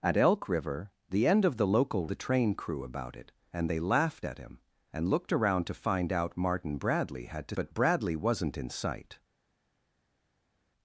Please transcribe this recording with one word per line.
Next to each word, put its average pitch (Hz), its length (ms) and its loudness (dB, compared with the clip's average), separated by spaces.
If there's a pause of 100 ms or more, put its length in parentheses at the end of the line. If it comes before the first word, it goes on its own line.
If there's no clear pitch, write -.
At 90 140 2
Elk 175 320 4
River, 80 420 -2 (180)
the 107 180 2
end 196 180 4
of 139 120 2
the 104 100 4
local 101 400 2
the - 80 -4
train 123 380 2
crew 71 300 -4
about 64 320 -8
it, - 160 -16 (200)
and 85 180 0
they 82 100 0
laughed 123 460 0
at 69 140 -6
him, 60 220 -14 (320)
and 80 160 -2
looked 156 240 0
around 101 340 2
to - 80 -6
find 92 380 0
out 85 260 -2
Martin 90 420 -2
Bradley 85 480 -2
had 76 220 -8
to - 100 -6
but 82 160 -6
Bradley 123 400 2
wasn't 85 420 -2
in 64 140 -6
sight. - 480 -8 (1700)